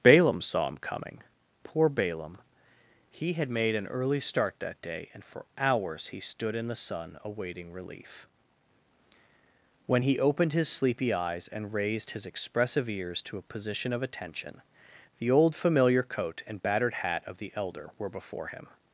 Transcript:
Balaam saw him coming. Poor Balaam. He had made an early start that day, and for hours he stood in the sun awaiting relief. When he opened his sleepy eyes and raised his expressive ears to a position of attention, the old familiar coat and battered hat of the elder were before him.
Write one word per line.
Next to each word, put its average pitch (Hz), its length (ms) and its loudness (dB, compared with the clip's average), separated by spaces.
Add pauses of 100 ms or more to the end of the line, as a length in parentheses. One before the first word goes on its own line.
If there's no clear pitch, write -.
Balaam 123 380 10
saw 82 260 0
him 71 140 -6
coming. - 400 -8 (420)
Poor 156 260 2
Balaam. 87 500 -2 (720)
He 170 220 -4
had 151 180 -2
made 113 240 2
an 101 120 -2
early 131 320 0
start 113 400 0
that - 220 -8
day, 82 320 -8
and 104 100 -16
for - 220 -14 (140)
hours 107 520 0
he 101 80 -10
stood 110 360 -6
in 113 120 -4
the 117 80 -4
sun 85 480 -8
awaiting 90 480 -8
relief. - 540 -14 (1600)
When 123 180 4
he 131 180 2
opened 143 340 2
his 160 160 2
sleepy 123 440 0
eyes 87 380 -4
and 107 220 -6
raised 107 380 -2
his 101 140 -8
expressive 120 600 -2
ears 92 360 -4
to - 140 -10
a - 160 -14
position 107 380 -4
of 120 120 -2
attention, - 580 -10 (580)
the 117 120 2
old 156 240 6
familiar 127 480 4
coat - 440 -6
and 104 140 -10
battered 110 340 0
hat 87 320 -2
of 92 120 -12
the 101 160 -8
elder 87 420 -6
were 101 120 -4
before 90 380 -10
him. - 200 -12 (260)